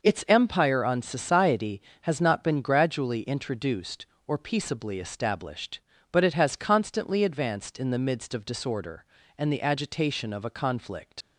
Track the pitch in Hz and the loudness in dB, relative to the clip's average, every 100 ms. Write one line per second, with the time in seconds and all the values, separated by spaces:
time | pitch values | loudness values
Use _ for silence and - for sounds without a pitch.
0 | 214 - - 226 240 185 147 131 113 123 | 2 0 4 4 4 4 4 4 2 -2
1 | - 127 - 175 190 113 107 98 - _ | -4 -10 2 4 4 2 -2 -8 -14 _
2 | - 151 170 - 165 147 123 139 165 147 | -4 2 2 4 2 0 2 4 4 2
3 | 127 117 113 139 - 123 139 107 87 - | -2 -2 -2 -4 -4 -4 -2 -2 -4 -14
4 | - _ - 147 - 220 - 120 107 95 | -16 _ -6 -6 -2 -2 -2 -6 -4 -6
5 | 87 - 113 98 85 73 - - _ _ | -6 -2 0 0 -6 -10 -12 -12 _ _
6 | _ 175 180 156 147 - - 214 208 - | _ 2 2 4 2 2 2 2 2 -6
7 | - 202 202 143 127 101 - - 131 123 | -2 0 0 0 -2 -2 -8 -6 -2 0
8 | 131 123 - 120 104 120 135 107 82 82 | 0 -2 -4 -8 -6 -6 -4 -4 -6 -14
9 | _ _ _ - 147 143 143 139 147 - | _ _ _ -4 -2 0 0 0 -2 -2
10 | 151 - 113 104 113 - 139 123 - 87 | -2 -2 -6 -6 -6 -2 -2 -2 -6 -10
11 | - - - | -10 -20 -20